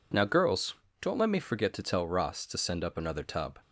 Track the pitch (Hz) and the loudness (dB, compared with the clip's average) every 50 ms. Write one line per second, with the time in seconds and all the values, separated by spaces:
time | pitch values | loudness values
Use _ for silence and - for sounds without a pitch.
0 | _ _ - 101 101 101 - 170 185 - 95 - - - - _ _ _ _ _ | _ _ 2 4 4 6 4 4 4 4 2 0 -2 -6 -8 _ _ _ _ _
1 | - - 311 262 220 220 202 180 - - 123 107 110 95 - - 98 - - 92 | -2 -2 2 2 2 2 2 0 0 -2 -2 0 0 0 0 -4 -4 -2 0 0
2 | 87 82 87 90 82 - - - - - - - - - 87 85 82 85 - - | 0 2 2 0 0 0 -4 -8 -12 -8 -6 -4 -4 -2 -2 -2 -2 -4 -4 -4
3 | 80 80 78 76 73 - - 85 76 67 69 - _ _ | -4 -4 -4 -4 -6 -6 -6 -6 -6 -6 -10 -16 _ _